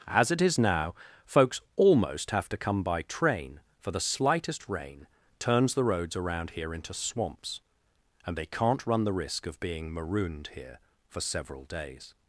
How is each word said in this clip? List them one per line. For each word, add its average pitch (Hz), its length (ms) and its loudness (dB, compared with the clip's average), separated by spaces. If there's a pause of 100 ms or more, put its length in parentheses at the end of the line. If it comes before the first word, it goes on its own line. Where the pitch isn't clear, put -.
As 120 240 4
it 170 100 2
is 180 160 4
now, 85 360 2 (320)
folks - 360 4 (140)
almost 110 560 4
have 101 180 0
to 104 80 -6
come 101 260 -2
by 85 200 0
train 76 560 -2 (200)
for - 120 -6
the 87 80 -2
slightest - 680 0
rain 71 400 -8 (320)
turns 120 340 4
the 135 100 0
roads 87 340 0
around 85 360 -4
here 80 220 -6
into 82 200 -10
swamps - 680 -8 (640)
and 87 100 -4
they 80 100 -6
can't 117 400 -2
run 113 180 0
the 101 80 0
risk 90 340 -6
of 82 140 -8
being 80 340 -6
marooned 82 600 -4
here 64 260 -14 (280)
for - 120 -10
several 71 440 -6
days." 71 500 -10 (160)